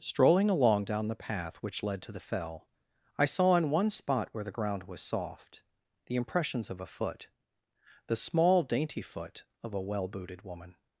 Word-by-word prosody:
Strolling 175 +10 +5
along 115 - +4
down 105 +1 -2
the 110 - -6
path 85 -6 -5
which 100 -2 -5
led 100 -2 -3
to - - -8
the - - -9
fell, 80 -1 -7 0.5
I 145 - +7
saw 185 +5 +6
in 165 -4 +3
one 185 +9 +2
spot 140 -10 0
where 110 - -6
the 105 0 -10
ground 100 -4 -3
was - - -10
soft - - -5 0.5
the 125 - -4
impressions 125 -1 -1
of 95 -1 -8
a 95 - -8
foot - - -6 0.8
the 115 - +1
small, 170 +7 +4
dainty 150 +2 -2
foot - - -10 0.2
of 115 -3 -8
a 95 - -2
well 100 0 -3
booted 90 -1 -10
woman. 90 -1 -13
110 Hz, 185 wpm, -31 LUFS, 95-150 Hz, 0.8 s, I